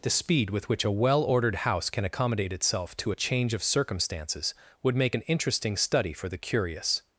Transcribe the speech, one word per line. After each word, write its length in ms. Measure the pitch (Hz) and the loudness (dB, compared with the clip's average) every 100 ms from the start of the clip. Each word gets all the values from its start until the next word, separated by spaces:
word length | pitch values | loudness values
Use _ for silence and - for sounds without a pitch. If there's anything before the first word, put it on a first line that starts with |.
The 60 | 123 | 0
speed 400 | - - 160 101 | -2 2 2 2
with 180 | 101 - | -2 0
which 160 | 110 | 0
a 60 | 107 | 2
well 320 | 101 123 143 | 4 4 4
ordered 360 | 151 123 117 92 | 4 4 2 0
house 340 | 123 90 - | 0 0 0
can 140 | - | -2
accommodate 460 | 95 - 123 107 95 | -2 0 0 2 -2
itself 460 | 92 - 101 87 - | 0 0 -2 -4 -6
to 140 | 110 | -4
a 60 | |
change 380 | 95 - 127 120 | -2 0 0 0
of 120 | 110 | 0
circumstances, 880 | - 139 139 92 - 82 76 76 - - - _ | 0 0 0 -2 -4 -4 -6 -4 -6 -8 -20 _
would 140 | 131 | 0
make 220 | 127 127 | 2 2
an 80 | 120 | 0
interesting 520 | - 165 - - 110 | 0 0 0 0 -2
study 380 | 101 - 139 95 | -2 2 2 0
for 160 | 76 92 | -4 -6
the 100 | 87 | -6
curious. 640 | - 120 90 78 - - _ | -2 0 0 -4 -4 -4 _